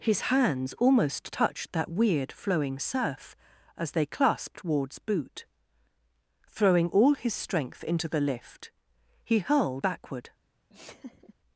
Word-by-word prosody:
His 215 -4 +1
hands 175 - +1
almost 245 - +3
touched - - -1
that 160 - -1
weird, 170 - +1
flowing 145 -9 -2
surf 255 - -3 0.4
as 165 -3 -4
they 155 -3 0
clasped 270 - 0
Ward's 145 -5 -2
boot. 195 -10 -4 1.0
Throwing 180 -5 +3
all 235 - +6
his 240 -6 -3
strength 150 -9 -4
into 165 0 -1
the 160 -1 -1
lift, 140 -4 -5 0.5
he 225 -1 +2
hurled 205 - 0
Backward. 140 -8 -5
170 Hz, 120 wpm, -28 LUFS, 145-225 Hz, 1.0 s, all